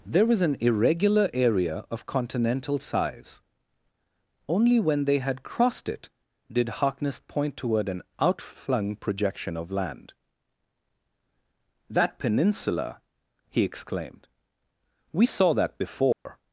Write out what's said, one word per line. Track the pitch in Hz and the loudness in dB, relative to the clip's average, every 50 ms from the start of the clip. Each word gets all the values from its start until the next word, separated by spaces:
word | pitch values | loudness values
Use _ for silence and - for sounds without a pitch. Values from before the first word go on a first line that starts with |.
| _ | _
There | 95 120 180 220 | 0 2 2 4
was | 226 240 190 | 4 4 2
an | 185 156 139 - | 2 0 0 2
irregular | 117 120 117 104 110 135 170 165 190 208 208 208 208 - | 2 2 4 4 4 2 2 2 2 2 4 4 2 2
area | - 127 127 117 110 95 90 82 80 - 104 _ | 2 2 2 4 4 2 0 0 -2 -6 -6 _
of | 117 113 - | -10 -8 -8
continental | - - 135 123 123 - 123 117 117 127 135 127 - 143 135 | -4 -2 -2 -2 -2 -2 0 0 0 0 -2 -2 -4 -4 -4
size; | - - - 101 80 76 64 60 - - - - _ _ _ _ _ _ _ _ _ _ _ _ _ _ _ _ _ _ _ _ _ | -4 -2 -2 0 0 -2 -4 -8 -14 -14 -14 -16 _ _ _ _ _ _ _ _ _ _ _ _ _ _ _ _ _ _ _ _ _
only | - 165 202 233 240 247 233 | -2 0 2 4 4 4 4
when | 196 156 147 147 143 | 4 2 0 2 2
they | 139 143 139 | 2 2 2
had | 127 131 123 - _ | 0 -2 -4 -4 _
crossed | - - - 240 254 - - - | -12 0 2 2 2 2 -2 -6
it | - 67 - - - _ _ _ _ _ _ _ _ | -6 -6 -6 -12 -20 _ _ _ _ _ _ _ _
did | 113 120 120 113 104 - | 0 0 0 0 0 0
Harkness | 143 139 135 _ 143 143 135 - | 0 -2 0 _ -4 -4 -4 -6
point | _ - - 147 147 151 139 | _ -6 -4 -2 -2 -2 -4
toward | - - 120 110 107 101 | -6 -2 0 0 0 0
an | 98 92 92 - _ _ - | -2 -4 -6 -8 _ _ 0
outflung | 135 170 185 - - - - - - - 131 113 101 101 107 | 0 0 0 -2 -8 -18 -20 -12 -4 -2 -2 -2 -2 -4 -6
projection | _ - - 98 101 104 98 - - - 90 82 | _ -4 -4 -2 0 -2 -2 -2 -4 -8 -6 -6
of | 82 85 85 | -6 -6 -4
land. | 95 98 95 80 65 - - - - _ _ _ _ _ _ _ _ _ _ _ _ _ _ _ _ _ _ _ _ _ _ _ _ _ _ _ _ _ _ _ _ _ _ | -4 -4 -4 -4 -6 -12 -18 -20 -20 _ _ _ _ _ _ _ _ _ _ _ _ _ _ _ _ _ _ _ _ _ _ _ _ _ _ _ _ _ _ _ _ _ _
"That | _ 107 170 - - _ | _ 0 0 0 0 _
peninsula," | _ - 120 107 120 160 208 202 - - - 90 80 64 58 58 - _ _ _ _ _ _ _ _ _ | _ -2 0 2 2 2 2 0 0 -2 -2 -2 -2 -4 -6 -10 -14 _ _ _ _ _ _ _ _ _
he | _ - 123 | _ 0 0
exclaimed; | 101 90 - - - - 98 90 80 65 - - _ _ _ _ _ _ _ _ _ _ _ _ _ _ _ _ _ _ - | 0 0 -2 -8 -8 -6 -6 -6 -6 -8 -12 -20 _ _ _ _ _ _ _ _ _ _ _ _ _ _ _ _ _ _ 0
"we | 165 233 | 2 2
saw | 247 - - 190 180 135 | 2 4 2 2 2 4
that | 110 90 - _ | 2 0 -2 _
before! | _ 95 - - - 135 135 120 _ _ - - _ _ _ | _ -8 -8 -2 0 0 0 0 _ _ -20 -20 _ _ _